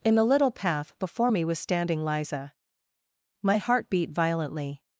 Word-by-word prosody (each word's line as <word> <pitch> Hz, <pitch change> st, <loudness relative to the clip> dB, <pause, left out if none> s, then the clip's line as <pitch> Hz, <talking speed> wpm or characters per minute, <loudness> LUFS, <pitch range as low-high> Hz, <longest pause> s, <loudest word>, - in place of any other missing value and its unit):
In 220 Hz, 0 st, +5 dB
the 220 Hz, -, +6 dB
little 275 Hz, +3 st, +5 dB
path 165 Hz, -10 st, -3 dB
before 230 Hz, +6 st, 0 dB
me 200 Hz, -9 st, +2 dB
was 165 Hz, 0 st, -1 dB
standing 175 Hz, -3 st, -1 dB
Liza. 150 Hz, -2 st, -3 dB, 0.9 s
My 200 Hz, 0 st, +3 dB
heart 240 Hz, +3 st, +1 dB
beat 175 Hz, -3 st, 0 dB
violently. 155 Hz, -3 st, -2 dB
170 Hz, 155 wpm, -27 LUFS, 150-220 Hz, 0.9 s, the